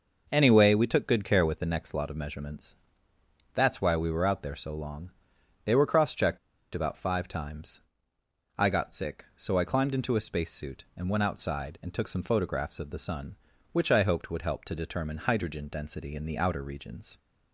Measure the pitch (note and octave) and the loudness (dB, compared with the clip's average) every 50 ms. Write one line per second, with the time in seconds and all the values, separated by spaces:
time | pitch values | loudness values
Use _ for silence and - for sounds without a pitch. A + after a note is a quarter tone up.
0 | _ _ _ _ _ _ - D3 D3+ C3 A2+ G#2+ G#2 G#2 G#2+ G#2 A#2 A#2 - G#2 | _ _ _ _ _ _ 4 6 8 10 10 10 10 8 8 6 4 4 2 0
1 | - - B2 G#2+ G#2 - G#2 F#2+ E2+ D#2+ D2+ - E2+ E2 E2+ D#2+ - - - D2+ | 2 2 0 0 4 4 6 6 6 4 2 0 -2 -2 -2 -2 -4 -4 -4 -4
2 | D2 - D2 D#2 D2 D2+ - D2 D2 D2 D2+ D2 - - - _ _ _ _ _ | -4 -4 -4 -6 -6 -6 -6 -8 -8 -8 -8 -10 -12 -18 -18 _ _ _ _ _
3 | _ _ _ _ _ _ _ _ _ _ _ - C3 C3 - - G2 F2+ E2+ D#2+ | _ _ _ _ _ _ _ _ _ _ _ 0 0 0 0 2 2 2 2 2
4 | E2 E2 D#2+ E2 F2 G2 G2 - - C#2+ D2 - - D2 D2+ D2+ D2+ D2 D2 D2 | 0 0 0 2 2 0 0 -2 -4 -8 -8 -8 -8 -8 -8 -6 -8 -8 -8 -10
5 | F2 F#2 _ _ _ _ _ _ _ _ _ _ _ G#2 A#2 C3+ C#3+ C3+ - D#3+ | -12 -14 _ _ _ _ _ _ _ _ _ _ _ 2 4 4 4 4 4 2
6 | D3+ - - - G#2 F2 E2 _ _ _ _ _ _ _ - E2+ D#2 D2+ - - | 2 2 0 0 0 0 0 _ _ _ _ _ _ _ -4 -2 -2 -2 -4 -4
7 | - F#2 F2+ F2+ F2 - - F2 D2 D2 D2+ D2+ D2+ - - - _ _ _ _ | -4 -2 -2 -2 -4 -4 -6 -6 -6 -6 -8 -10 -10 -12 -14 -16 _ _ _ _
8 | _ _ _ _ _ _ _ _ _ _ _ - G2+ G2+ G2 F2 - - - - | _ _ _ _ _ _ _ _ _ _ _ 0 0 2 2 0 -2 -2 -4 -4
9 | - D2+ - - - _ _ - - - G2 F2+ F2+ - - C3 C3+ C#3 C3 C3 | -4 -4 -6 -10 -20 _ _ -8 -4 0 2 2 2 2 0 0 0 0 -2 -2
10 | B2+ - B2 G#2+ - - - F2 E2 - - - D2+ C#2 C2 - - _ _ - | -2 0 0 0 0 -2 -2 -2 -2 -2 -6 -8 -8 -10 -10 -12 -18 _ _ -6
11 | F2+ F#2 G2+ G#2 G#2 G2 - - - F2 D2+ C#2+ C#2 C#2+ E2 - - F2+ - - | -4 -2 0 0 0 0 0 -2 -2 -2 -2 -4 -6 -8 -12 -10 -12 -8 -4 -4
12 | A2 - - F#2 F2 - A#2 G#2+ F2+ D#2+ D2+ C2+ D2 - - - D#2 D2 D2 D#2 | -4 -2 -4 -6 0 2 2 2 2 0 -2 -4 -4 -4 -6 -10 -8 -8 -6 -6
13 | - - E2 C#2+ C#2 D2 - _ _ _ _ _ _ _ _ E3+ E3 - C3+ A2 | -4 -4 -6 -6 -8 -10 -14 _ _ _ _ _ _ _ _ -2 2 4 4 4
14 | F#2+ G2+ E2+ E2 - - E2+ D#2+ D#2 E2 C#2+ - - - F2+ D2+ D#2+ - - F2+ | 4 2 0 0 -2 -6 -8 -4 -2 -4 -4 -4 -6 -8 -6 -6 -6 -6 -4 -6
15 | D#2+ D2+ D#2 D#2 - - A#2 G#2+ F#2 D#2+ D2+ D2+ D2 D2 - D2+ D2+ D2 - - | -4 -4 -6 -4 -2 -2 0 0 -2 -4 -6 -8 -10 -8 -8 -8 -8 -8 -8 -10
16 | C#2 C#2+ D2 D2 D#2 D#2+ D#2+ A1+ F2 F#2 D#2+ C#2+ C#2 C#2+ C#2 C#2+ - - - F#2 | -8 -8 -8 -6 -6 -6 -2 0 0 0 0 -2 -6 -8 -10 -10 -12 -14 -14 -12
17 | F#2+ - - _ _ _ _ _ _ _ | -10 -12 -12 _ _ _ _ _ _ _